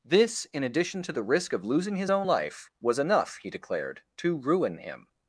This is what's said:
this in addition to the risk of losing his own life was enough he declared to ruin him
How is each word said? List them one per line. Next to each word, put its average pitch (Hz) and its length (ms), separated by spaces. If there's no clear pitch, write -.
this 208 420
in 139 180
addition 170 400
to - 100
the 110 80
risk 139 320
of 98 100
losing 175 320
his 190 160
own 196 200
life 92 440
was 117 180
enough 156 380
he 95 140
declared 76 520
to 170 200
ruin 131 420
him - 280